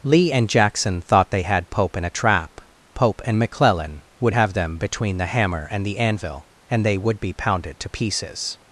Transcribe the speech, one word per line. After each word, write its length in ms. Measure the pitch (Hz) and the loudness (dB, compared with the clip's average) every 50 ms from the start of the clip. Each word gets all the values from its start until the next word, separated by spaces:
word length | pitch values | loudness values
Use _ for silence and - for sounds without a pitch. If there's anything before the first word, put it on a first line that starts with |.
| - | 4
Lee 300 | 135 147 170 180 165 | 6 4 6 6 4
and 160 | 139 127 117 | 2 2 2
Jackson 540 | 107 - 120 104 104 - - - 107 92 87 | 4 4 4 4 4 2 -2 -2 -2 -2 -4
thought 280 | 87 - 113 98 92 - | 0 4 6 6 6 4
they 120 | - 98 | 0 -4
had 280 | 87 98 101 92 85 _ | 0 0 -2 -2 -2 _
Pope 280 | - 107 98 87 - | -2 0 0 0 0
in 80 | 95 85 | -4 -6
a 40 | 87 | -4
trap! 520 | - - - 113 104 87 80 - _ - - _ _ _ _ _ _ | -4 0 2 2 2 2 0 -4 _ -20 -20 _ _ _ _ _ _
Pope 280 | - 127 113 95 - - | 0 0 0 0 -2 -4
and 120 | 120 110 | -2 0
McClellan 640 | 110 117 - - - 143 120 95 85 78 76 76 73 - _ _ | 0 0 -2 0 2 2 2 4 2 -4 -8 -12 -16 -18 _ _
would 140 | _ 120 117 | _ 0 2
have 240 | 104 120 110 101 92 | 4 2 2 2 0
them 240 | 104 85 80 82 | -2 -2 -2 -4
between 400 | 80 104 98 - - 120 101 92 | -4 -6 -6 -4 -2 -2 -2 0
the 80 | 92 90 | -2 -2
hammer 420 | 85 117 123 107 92 87 80 76 - | -2 0 0 0 0 -2 -4 -6 -6
and 120 | - 101 98 | -6 -4 -4
the 140 | 104 98 | -4 -2
anvil, 480 | - 117 113 107 98 - 82 73 67 - _ _ _ _ _ | -2 -2 -2 -2 -2 -6 -10 -10 -12 -16 _ _ _ _ _
and 160 | 123 110 107 | -2 0 2
they 140 | 110 101 95 | 2 0 0
would 200 | 98 113 110 104 | 0 -2 -2 -2
be 140 | - 95 85 | -4 -6 -6
pounded 460 | - - 113 98 90 85 82 - _ | -4 -2 -2 -2 -2 -4 -8 -12 _
to 100 | - - | -12 -12
pieces! 720 | - - 120 104 - - 101 - - - - - - _ _ _ | -6 -4 -4 -2 -2 -6 -8 -8 -10 -10 -10 -10 -10 _ _ _